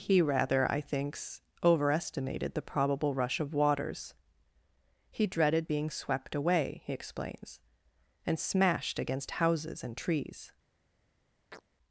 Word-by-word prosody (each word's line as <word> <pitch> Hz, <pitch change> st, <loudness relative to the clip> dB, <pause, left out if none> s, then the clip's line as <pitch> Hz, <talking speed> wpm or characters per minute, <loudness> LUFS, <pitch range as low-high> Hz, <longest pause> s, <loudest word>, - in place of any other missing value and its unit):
He 195 Hz, -2 st, +5 dB
rather, 135 Hz, -4 st, +3 dB
I 145 Hz, -, 0 dB
thinks, 145 Hz, 0 st, -5 dB, 0.2 s
overestimated 150 Hz, -4 st, +2 dB
the 155 Hz, -, -2 dB
probable 140 Hz, +1 st, 0 dB
rush 130 Hz, -1 st, 0 dB
of 155 Hz, 0 st, -3 dB
waters; 145 Hz, -1 st, 0 dB, 1.0 s
he 215 Hz, -, +1 dB
dreaded 160 Hz, -1 st, +2 dB
being 150 Hz, 0 st, -1 dB
swept 135 Hz, -2 st, -4 dB
away, 160 Hz, +1 st, +1 dB
he -, -, -4 dB
explains, -, -, -9 dB, 0.7 s
and 160 Hz, -, 0 dB
smashed 190 Hz, -3 st, +2 dB
against 135 Hz, 0 st, -3 dB
houses 165 Hz, -1 st, 0 dB
and 120 Hz, -2 st, -7 dB
trees. 155 Hz, -1 st, -3 dB
150 Hz, 115 wpm, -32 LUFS, 140-165 Hz, 1.0 s, He